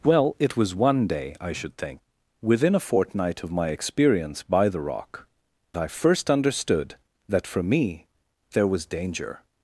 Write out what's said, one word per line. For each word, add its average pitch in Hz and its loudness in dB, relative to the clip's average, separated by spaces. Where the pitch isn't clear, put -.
Well, 151 4
it 139 0
was 101 2
one 127 2
day, 76 -4
I 87 -8
should - -10
think 71 -10
within 117 4
a 196 2
fortnight 95 -2
of 85 -8
my 87 0
experience 80 0
by 95 2
the 90 -2
rock, 67 -10
I 82 -4
first - 0
understood 135 0
that 95 -2
for - -4
me 95 -2
there 104 4
was 95 0
danger. 85 -8